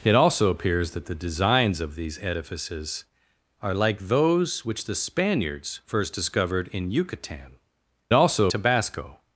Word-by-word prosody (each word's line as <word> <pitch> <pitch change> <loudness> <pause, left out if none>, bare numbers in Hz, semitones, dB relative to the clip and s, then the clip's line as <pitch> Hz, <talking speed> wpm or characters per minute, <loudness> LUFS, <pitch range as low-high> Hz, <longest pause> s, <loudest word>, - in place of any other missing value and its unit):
It - - +6
also - - +6
appears 85 -1 -1
that - - -9
the 90 - -7
designs 95 +5 +2
of 75 -3 -6
these 80 -2 -7
edifices 80 -2 -6 0.6
are 95 -2 -2
like 105 +1 +1
those 160 - +2
which 110 -1 -4
the - - -5
Spaniards 80 - -2
first - - -2
discovered 90 0 -1
in 90 -3 -5
Yucatan 80 - -5 0.6
also 105 -3 +6
Tabasco." 120 +4 0
95 Hz, 135 wpm, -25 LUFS, 80-115 Hz, 0.6 s, It